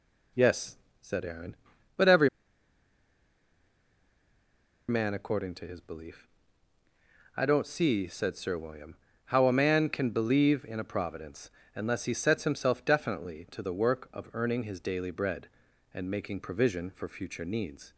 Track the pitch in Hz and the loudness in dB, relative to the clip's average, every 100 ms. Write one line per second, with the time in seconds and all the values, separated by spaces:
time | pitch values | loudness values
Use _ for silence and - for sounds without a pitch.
0 | _ _ _ 123 123 - - - _ _ | _ _ _ 6 6 6 -6 -16 _ _
1 | - 95 85 82 85 - _ _ _ - | -6 -4 -4 -8 -12 -14 _ _ _ 2
2 | 190 180 143 _ _ _ _ _ _ _ | 6 8 6 _ _ _ _ _ _ _
3 | _ _ _ _ _ _ _ _ _ _ | _ _ _ _ _ _ _ _ _ _
4 | _ _ _ _ _ _ _ _ - 117 | _ _ _ _ _ _ _ _ -2 0
5 | 107 101 - 104 92 85 85 87 - 80 | 0 -4 -2 -2 -2 -8 -12 -14 -12 -12
6 | 82 - _ _ _ _ _ _ _ _ | -12 -16 _ _ _ _ _ _ _ _
7 | _ _ - - 131 147 - - 165 107 | _ _ -12 -4 2 2 0 0 2 2
8 | 87 - 101 - - 85 80 78 76 82 | -2 -4 -4 -2 -6 -6 -6 -14 -16 -18
9 | _ _ - 131 131 127 147 156 156 - | _ _ 0 4 4 4 4 2 0 0
10 | 127 110 113 139 143 143 110 113 104 104 | -2 0 2 4 4 2 -2 -8 -4 -2
11 | 85 76 78 71 - _ _ - 107 120 | -2 -6 -12 -14 -20 _ _ -6 -2 -2
12 | - 117 151 156 156 139 127 123 - 151 | -2 0 2 2 0 0 0 0 2 2
13 | - 87 87 78 87 - 95 90 117 127 | 2 -6 -8 -10 -12 -8 -6 0 0 0
14 | - - 98 113 120 120 107 92 101 92 | -6 -12 -10 -4 -2 -2 -4 -6 -4 -2
15 | 92 85 98 78 - _ _ _ _ 98 | -4 -2 -2 -2 -10 _ _ _ _ -8
16 | 92 104 - 98 - 92 123 87 90 - | -4 -6 -6 -8 -6 0 2 2 -8 -8
17 | 90 - 90 - 85 110 80 71 - | -10 -8 -10 -8 -4 -4 -6 -10 -20